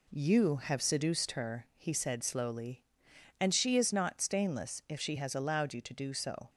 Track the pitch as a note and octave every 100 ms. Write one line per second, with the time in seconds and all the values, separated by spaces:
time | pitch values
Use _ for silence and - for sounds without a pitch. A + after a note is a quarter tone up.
0 | _ D3 C#3+ A3+ F#3+ C#3+ - C#3 - D3+
1 | D#3 E3 - - A#2 A#2 - _ - D3+
2 | C#3 B2 - C3 A#2+ A#2 A#2+ B2+ _ _
3 | _ - - _ F#3+ F#3 B3+ B3 A#3 G3+
4 | F3+ - - G3 G3 B2+ D#2+ - - D3+
5 | - C3+ C#3 C3+ C#3 D#3 C#3+ A#2+ - B2+
6 | C#3 C3+ C3 - -